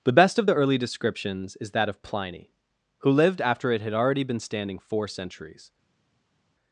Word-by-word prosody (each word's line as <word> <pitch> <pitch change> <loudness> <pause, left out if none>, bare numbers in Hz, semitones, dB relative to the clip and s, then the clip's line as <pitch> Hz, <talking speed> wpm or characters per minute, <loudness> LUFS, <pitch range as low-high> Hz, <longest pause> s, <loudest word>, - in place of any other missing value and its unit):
The 125 - +2
best 180 - +7
of 225 - +1
the 205 - +4
early 135 -2 +3
descriptions 100 -5 -5
is 110 -4 -11
that 105 -2 +1
of 100 - -8
Pliny, 95 -5 -8 0.5
who 140 - +2
lived 165 +7 +4
after 120 +1 0
it 115 - +1
had 110 0 -6
already 135 +5 +2
been 125 -4 -4
standing 100 -3 -6
four 105 +2 -5
centuries. 95 -2 -13
115 Hz, 180 wpm, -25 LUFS, 100-135 Hz, 0.5 s, best